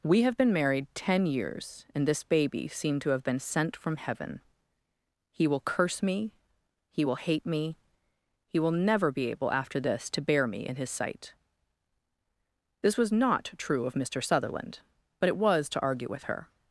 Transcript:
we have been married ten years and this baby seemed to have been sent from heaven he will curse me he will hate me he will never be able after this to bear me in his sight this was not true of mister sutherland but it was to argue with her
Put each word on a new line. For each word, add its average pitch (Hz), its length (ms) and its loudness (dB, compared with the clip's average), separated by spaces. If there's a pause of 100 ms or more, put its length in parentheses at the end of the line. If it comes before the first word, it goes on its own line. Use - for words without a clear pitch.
we 196 200 6
have 247 140 2
been 254 140 4
married 139 440 2
ten 190 320 2
years - 640 -4
and 143 140 2
this 151 160 0
baby 151 440 0
seemed 143 360 -4
to 147 80 0
have 131 120 0
been 131 160 -2
sent 160 360 -2
from 160 220 -4
heaven - 440 -8 (880)
he - 160 0
will 143 120 2
curse - 420 0
me 202 320 -2 (560)
he 151 160 0
will 127 120 0
hate 156 300 -2
me 160 320 -2 (680)
he 165 140 0
will 165 100 2
never 185 400 2
be 131 180 -2
able 120 220 -2
after 135 300 -2
this 123 300 -2
to - 100 -2
bear 143 260 2
me 104 180 -6
in 127 120 -6
his 135 120 -6
sight - 460 -8 (1500)
this 214 160 2
was 226 140 2
not 220 460 2
true 127 300 -2
of 127 100 -4
mister 131 240 -4
sutherland - 580 -2 (400)
but 185 100 2
it 180 100 2
was 185 340 2
to - 100 -2
argue 123 280 -2
with - 160 -10
her - 260 -8 (200)